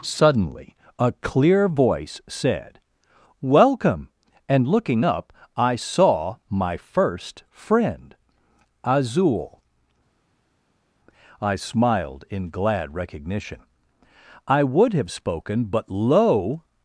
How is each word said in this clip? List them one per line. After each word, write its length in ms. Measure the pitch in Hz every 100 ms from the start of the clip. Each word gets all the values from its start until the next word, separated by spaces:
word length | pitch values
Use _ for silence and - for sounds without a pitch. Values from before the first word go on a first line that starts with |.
Suddenly 720 | - - 151 127 85 62 - _ _ -
a 140 | 123 -
clear 460 | - 135 147 190 202
voice 540 | 143 123 76 78 - -
said 520 | - 139 80 - _ _ _ _ _ _ _
"Welcome!" 680 | 131 147 254 269 180 85 69 _ _ _ -
and 180 | 139 123
looking 380 | 220 - 113
up 300 | 120 87 - - - -
I 180 | 120
saw 640 | 123 - - 175 90 85 - _
my 280 | 98 90 85
first 680 | _ - 175 87 - - _
friend, 640 | - - 220 190 85 65 - _ _ _ _ _ _
Azul. 760 | 123 139 123 135 185 101 71 - _ _ _ _ _ _ _ _ _ _ _ _ _ _ _ _ - -
I 140 | 104 98
smiled 680 | - 117 120 107 73 67 -
in 180 | 98 90
glad 460 | 90 104 101 76
recognition 680 | 80 87 78 76 101 - 71 _ _ _ _ _ _ - - -
I 160 | 143
would 300 | 143 139 247
have 180 | 180 90
spoken 540 | - - 85 - 110 110
but 240 | 110 -
lo! 720 | 98 113 165 226 123 90 160 _ _